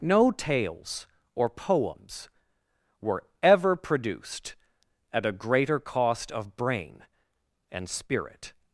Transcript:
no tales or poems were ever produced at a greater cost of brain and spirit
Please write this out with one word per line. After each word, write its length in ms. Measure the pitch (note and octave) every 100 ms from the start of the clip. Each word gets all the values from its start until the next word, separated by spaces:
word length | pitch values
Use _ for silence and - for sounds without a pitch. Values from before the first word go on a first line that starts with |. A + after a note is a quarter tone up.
no 300 | D#3+ G3+ B3+
tales 720 | - D3+ C3+ F#2+ E2+ - - - _ _
or 140 | - A#2+
poems 760 | - - F3 G2+ - G2 - - _ _ _ _ _ _ _
were 240 | G#2+ F#2 _ _
ever 320 | E3+ G3 F#3+
produced 800 | F3+ - D3 A#2 F2+ - - - - _ _ _ _ _
at 120 | A2+
a 60 | G#2+
greater 480 | F#2+ A2 B2+ C#3 D3
cost 520 | - C3 A#2+ A#2 -
of 240 | A#2 G2+
brain 480 | - B2 A#2+ D#2 - - _ _ _ _ _ _
and 200 | F#2 F2+
spirit 640 | - - B2 C#2+ - - _ _